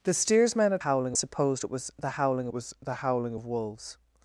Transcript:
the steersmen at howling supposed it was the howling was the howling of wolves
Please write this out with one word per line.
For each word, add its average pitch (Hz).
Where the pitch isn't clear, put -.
the 185
steersmen 220
at 185
howling 131
supposed 139
it -
was -
the 139
howling 131
was 120
the 127
howling 120
of 113
wolves 113